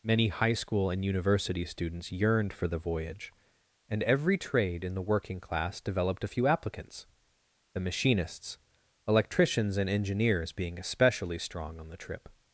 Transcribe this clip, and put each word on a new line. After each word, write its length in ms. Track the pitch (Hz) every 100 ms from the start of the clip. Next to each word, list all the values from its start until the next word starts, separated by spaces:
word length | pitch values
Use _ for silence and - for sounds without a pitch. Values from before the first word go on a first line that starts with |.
Many 260 | 110 113 110
high 240 | - 113
school 380 | 117 - 107 95
and 140 | 95
university 640 | 98 95 90 104 - 90 85
students 440 | - 85 85 -
yearned 440 | 90 107 113 101
for 140 | - 87
the 100 | 82
voyage, 540 | 85 82 80 98 - _ _ _ _ _ _
and 120 | 104
every 340 | 104 135 156 196
trade 460 | - 127 95 87
in 100 | 90
the 80 | 95
working 400 | 92 104 - 92
class 400 | - 82 85 -
developed 420 | - 95 92 92
a 40 | 101
few 180 | - 127
applicants, 600 | 160 - - - - - _ _ _ _ _ _
the 80 | 92
machinists, 760 | 92 - 135 107 82 - - - _ _ _ _ -
electricians, 720 | 110 107 - 180 - 104 98
and 140 | 95
engineers 640 | 104 98 98 117 92 80
being 260 | - 87 85
especially 580 | - - 127 - 90 85
strong 420 | - 90 78 82
on 100 | 80
the 80 | 82
trip. 320 | - 85 - - _